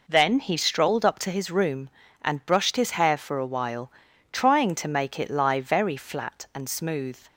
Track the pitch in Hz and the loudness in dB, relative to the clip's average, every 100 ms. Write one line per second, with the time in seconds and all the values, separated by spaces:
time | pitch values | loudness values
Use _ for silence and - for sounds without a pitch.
0 | - 156 156 262 - 160 - - 160 220 | 4 4 4 2 0 -2 0 2 2 4
1 | 208 - 196 185 190 175 185 135 135 _ | 2 0 -4 -4 -2 0 0 -2 -10 _
2 | - _ - 147 - 185 - - 233 - | -20 _ -4 -4 2 2 2 0 -2 2
3 | 165 147 - 143 131 127 123 120 127 _ | 2 2 -2 -4 -2 -4 -4 -6 -10 _
4 | _ _ _ - 254 294 226 165 151 143 | _ _ _ 2 4 4 2 0 -2 -2
5 | 139 - - 143 135 135 131 165 208 139 | -2 -4 -4 0 2 0 0 0 0 -4
6 | - 147 117 _ - 139 131 - 160 151 | -6 -8 -8 _ -14 -10 -8 -6 -4 -4
7 | 131 123 - | -6 -10 -20